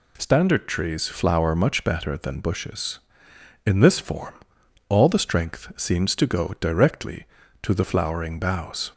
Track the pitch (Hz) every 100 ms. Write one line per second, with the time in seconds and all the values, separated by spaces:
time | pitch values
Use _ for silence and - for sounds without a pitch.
0 | _ - - 139 185 160 - - 82 80
1 | - - 90 82 80 82 98 - - 80
2 | - 71 - 67 82 - - - - -
3 | _ _ - - - _ - 95 151 -
4 | - - - - - _ _ _ _ 101
5 | 151 196 - 87 82 - - - - 87
6 | 95 - 131 90 82 - 85 82 147 -
7 | - - - _ _ _ - 98 95 98
8 | 80 85 82 82 92 90 76 - -